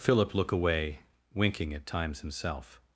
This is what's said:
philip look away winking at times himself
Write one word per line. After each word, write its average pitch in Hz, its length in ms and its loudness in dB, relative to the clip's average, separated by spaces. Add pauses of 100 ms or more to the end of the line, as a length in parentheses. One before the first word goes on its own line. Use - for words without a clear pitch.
philip 110 320 4
look 98 180 0
away 80 500 0 (300)
winking 98 440 -2
at 73 100 -10
times 82 360 -4
himself 73 600 -8 (140)